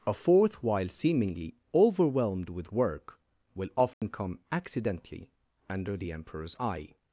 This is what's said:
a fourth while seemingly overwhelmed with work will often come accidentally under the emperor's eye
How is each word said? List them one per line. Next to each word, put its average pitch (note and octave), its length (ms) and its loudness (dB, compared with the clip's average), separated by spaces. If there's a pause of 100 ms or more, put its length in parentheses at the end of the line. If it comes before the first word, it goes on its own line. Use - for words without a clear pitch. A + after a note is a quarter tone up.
a G#2 80 0
fourth F#3+ 480 4
while G2 260 2
seemingly F#2+ 640 0 (220)
overwhelmed C3+ 760 2
with F2 220 -10
work G2 480 -2 (340)
will F#2+ 240 -6
often B2 320 0
come F#2+ 300 -6 (120)
accidentally A2+ 800 -6 (400)
under F#2+ 260 -4
the F2 160 -6
emperor's D#2+ 460 -10
eye E2+ 380 -6 (180)